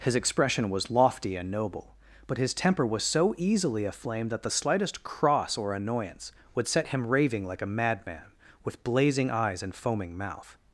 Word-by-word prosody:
His 125 -2 +1
expression 120 -3 +2
was 95 0 -2
lofty 125 -5 +3
and 90 +1 -6
noble, 105 -2 -5 0.3
but - - -4
his 130 -1 +1
temper 185 +2 +3
was 110 -3 -1
so 170 +6 +3
easily 175 - +1
aflame 115 +3 -5
that 115 -1 -4
the - - -4
slightest 185 +5 +1
cross 145 -5 +2
or 100 -3 -3
annoyance 105 -2 -5 0.2
would - - -1
set 165 -2 +2
him 130 -4 -2
raving 125 -5 +2
like 90 0 -8
a 100 0 -5
madman, 110 -7 -2 0.4
with - - -7
blazing 130 +2 +3
eyes 110 -6 -1
and 95 -2 -8
foaming 100 -7 -4
mouth. 100 +1 -9
115 Hz, 180 wpm, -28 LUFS, 100-135 Hz, 0.4 s, lofty